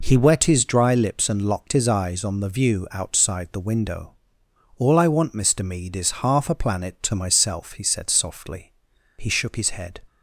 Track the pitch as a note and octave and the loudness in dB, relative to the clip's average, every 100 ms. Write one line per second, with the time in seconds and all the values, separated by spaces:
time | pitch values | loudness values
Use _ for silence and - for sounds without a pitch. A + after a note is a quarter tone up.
0 | - C3 C3+ D#3 - C#3+ - B2 B2 B2 | 6 6 6 4 4 2 2 2 4 4
1 | G#2 - - G#2 G2+ G2+ _ C#3+ A#2 G2+ | 0 -2 -2 0 0 -2 _ 0 2 0
2 | F2+ F2+ G#2 G2+ G2 G#2 C3 G2+ E2+ F#2+ | -2 -4 -4 -4 -4 0 0 0 -4 -8
3 | F#2+ - - F#2 F2 G2+ F#2 A2+ F#2+ E2 | -4 0 0 -2 -8 -8 -2 -2 -2 -6
4 | D#2+ _ _ _ _ _ _ - B2+ E3 | -10 _ _ _ _ _ _ 0 4 6
5 | E3+ D#3 D#3+ G#2+ G2 - F#2+ F2+ F2+ F#2+ | 4 2 0 -2 -2 -2 -4 -6 -6 -4
6 | F2 - B2+ C#3 C#3 E3 A#2+ F#2 F2+ - | -4 -2 0 0 0 -2 0 -2 -6 -6
7 | - G2+ F#2 - A2 E2+ - - G2+ - | -4 -2 0 0 0 -4 -10 -8 -4 -4
8 | - - E2+ - - F2+ - _ _ _ | 0 -2 -2 -12 -12 -14 -14 _ _ _
9 | _ - A2+ - A#2 - G#2+ - F2 - | _ -8 -4 -4 -4 -4 -4 -4 -12 -16
10 | - _ | -20 _